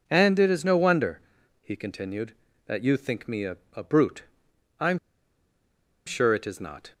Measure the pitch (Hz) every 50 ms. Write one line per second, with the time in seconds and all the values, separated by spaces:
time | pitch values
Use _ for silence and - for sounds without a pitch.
0 | _ _ 151 170 196 202 190 196 196 190 185 160 151 185 185 170 175 185 175 160
1 | 120 87 78 - _ _ _ _ _ _ _ _ _ - 104 - - 101 - -
2 | 98 95 98 104 113 107 _ _ _ _ _ _ _ - 107 101 117 131 139 131
3 | - - 123 101 - - 117 104 101 95 90 - _ _ _ 110 101 _ 147 156
4 | 135 - - - - _ _ _ _ _ _ _ _ _ _ _ 151 170 185 175
5 | _ _ _ _ _ _ _ _ _ _ _ _ _ _ _ _ _ _ _ _
6 | _ - - - 127 117 110 104 - 107 92 - 95 80 73 71 - - _ _